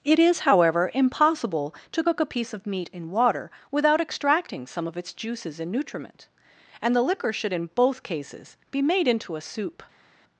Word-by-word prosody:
It 310 +2 +5
is, 335 +1 +6
however, 175 -1 +5
impossible 255 - +2 0.2
to 325 - 0
cook 330 0 +1
a 315 - +3
piece 235 -3 -5
of 210 0 -11
meat 190 -4 -4
in 170 -2 -10
water 240 +5 +2 0.2
without 300 +2 +4
extracting 290 - 0
some 165 +6 -6
of 165 +1 -7
its 180 +1 -8
juices 225 -9 -7
and 165 +2 -6
nutriment, 270 +6 -6 0.5
and 235 +1 +2
the 245 - +4
liquor 275 - 0
should 210 -3 -3
in 170 -1 -3
both 255 +1 +3
cases 150 -6 -9
be 275 0 -1
made 345 +2 +3
into 225 -8 0
a 155 - -8
soup. 220 - -8
235 Hz, 185 wpm, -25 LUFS, 175-295 Hz, 0.5 s, is